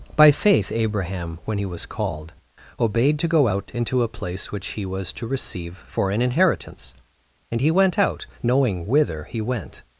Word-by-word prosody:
By 150 Hz, -1 st, +9 dB
faith 145 Hz, -, +3 dB
Abraham 95 Hz, -7 st, -2 dB
when 110 Hz, -2 st, -2 dB
he 100 Hz, 0 st, -1 dB
was 90 Hz, -3 st, -2 dB
called, 80 Hz, +2 st, -5 dB, 0.5 s
obeyed 120 Hz, +7 st, +2 dB
to 170 Hz, -, +1 dB
go 155 Hz, -6 st, +4 dB
out 100 Hz, -2 st, -2 dB
into 120 Hz, +1 st, +1 dB
a -, -, 0 dB
place 90 Hz, -3 st, -5 dB
which 100 Hz, 0 st, -4 dB
he 105 Hz, -3 st, -4 dB
was 95 Hz, -1 st, -3 dB
to 115 Hz, -, -6 dB
receive 90 Hz, -9 st, 0 dB
for 95 Hz, -, -1 dB
an 110 Hz, +4 st, 0 dB
inheritance; 155 Hz, +8 st, 0 dB, 0.6 s
and 115 Hz, +1 st, -1 dB
he 155 Hz, +3 st, +4 dB
went 190 Hz, +1 st, +3 dB
out 200 Hz, -, +1 dB, 0.2 s
knowing 120 Hz, -8 st, +1 dB
whither 120 Hz, -, +2 dB
he 110 Hz, +6 st, -5 dB
went. 120 Hz, -2 st, -5 dB
110 Hz, 180 wpm, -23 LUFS, 95-135 Hz, 0.6 s, By